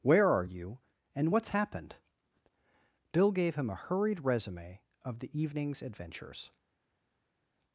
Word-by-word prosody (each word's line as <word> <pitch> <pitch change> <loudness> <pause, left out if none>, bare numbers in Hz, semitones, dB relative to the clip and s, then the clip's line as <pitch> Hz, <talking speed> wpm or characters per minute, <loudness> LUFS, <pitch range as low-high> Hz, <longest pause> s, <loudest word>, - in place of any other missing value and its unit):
Where 175 +10 +8
are 90 - +3
you, 90 +5 -10 0.4
and 155 +6 +1
what's 225 -2 +2
happened?" 205 0 -2 1.2
Bill 190 +5 +6
gave 180 -4 +1
him 140 -6 -2
a 95 - -6
hurried 195 -2 -1
resume 95 -7 -2 0.2
of 120 -3 -8
the - - -9
evening's 145 -2 -3
adventures. 90 -10 -11
145 Hz, 125 wpm, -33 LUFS, -, 1.2 s, Where